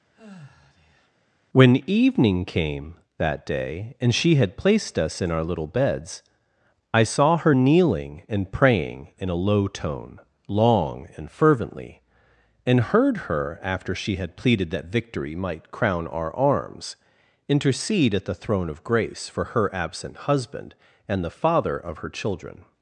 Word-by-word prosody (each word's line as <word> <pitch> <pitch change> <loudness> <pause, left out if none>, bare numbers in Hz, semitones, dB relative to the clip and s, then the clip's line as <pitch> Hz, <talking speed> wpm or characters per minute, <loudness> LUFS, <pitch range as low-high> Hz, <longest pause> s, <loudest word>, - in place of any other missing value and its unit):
"When 130 0 +8
evening 170 - +3
came, 80 -3 -4 0.2
that - - -2
day, 85 - -6
and 120 -2 +2
she 170 +5 +4
had 130 - +2
placed 200 0 +1
us 80 - -2
in 95 -3 -2
our 80 -1 -1
little 80 -2 -5
beds, 75 - -2 0.7
I 115 0 +7
saw 140 +10 +4
her 155 -2 +4
kneeling 130 - +3
and 100 -4 -4
praying 90 - +1
in 95 - -6
a 85 0 -2
low 100 0 +2
tone, 100 - -8 0.3
long 100 - +2
and 75 -1 -12
fervently, 105 - 0 0.7
and 125 0 +5
heard 220 - +2
her 70 -1 -4
after 95 0 -4
she 105 - -3
had 90 -2 -8
pleaded 115 -10 +1
that 85 - -7
victory 115 -10 -4
might 90 -3 -8
crown 85 -1 -1
our 80 -1 -6
arms, - - -1 0.5
intercede 140 - +2
at 95 -1 -2
the 100 - -5
throne 95 -4 -3
of 75 +3 -13
grace 115 -2 -2
for - - -5
her - - -1
absent - - -7
husband 140 -5 -3 0.3
and 95 -3 -2
the 85 - -6
father - - +1
of - - -11
her - - -9
children. - - -8
100 Hz, 145 wpm, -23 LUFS, 85-130 Hz, 0.7 s, When